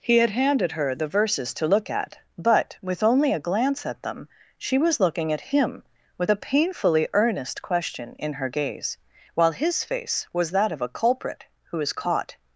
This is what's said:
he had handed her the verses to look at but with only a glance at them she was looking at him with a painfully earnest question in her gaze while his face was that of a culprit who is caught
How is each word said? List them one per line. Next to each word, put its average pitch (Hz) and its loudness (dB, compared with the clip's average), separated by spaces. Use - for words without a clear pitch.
he 233 4
had 233 4
handed 240 2
her 147 -2
the 151 -2
verses 175 0
to - -2
look 208 2
at 110 -4
but 185 2
with 185 -2
only 254 4
a 165 0
glance 226 -2
at 127 -6
them 135 -8
she - 0
was 320 2
looking 160 0
at - -4
him 269 0
with 180 0
a 208 4
painfully 202 2
earnest 202 0
question 147 -4
in 151 -4
her 131 -4
gaze 127 -4
while 165 4
his 285 -2
face - -6
was 170 -2
that 196 2
of 139 -4
a 123 -2
culprit - -2
who 165 -4
is 143 -2
caught - -2